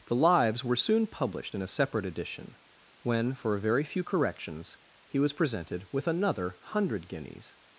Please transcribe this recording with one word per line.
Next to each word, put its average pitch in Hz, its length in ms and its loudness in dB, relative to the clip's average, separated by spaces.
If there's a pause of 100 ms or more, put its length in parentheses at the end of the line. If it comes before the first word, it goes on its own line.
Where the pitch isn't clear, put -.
The 120 100 0
Lives 131 480 6
were 123 120 2
soon 220 320 2
published 92 480 -4
in 98 80 -2
a 92 60 -4
separate 113 380 0
edition; - 500 -8 (460)
when, 120 320 2
for 110 200 0
a 101 60 0
very 113 240 2
few 180 180 -2
corrections, 87 760 -2 (280)
he 139 140 -2
was 143 140 2
presented 98 580 -2
with 135 160 -2
another 165 540 0
hundred 127 460 -2
guineas.' 78 480 -12 (240)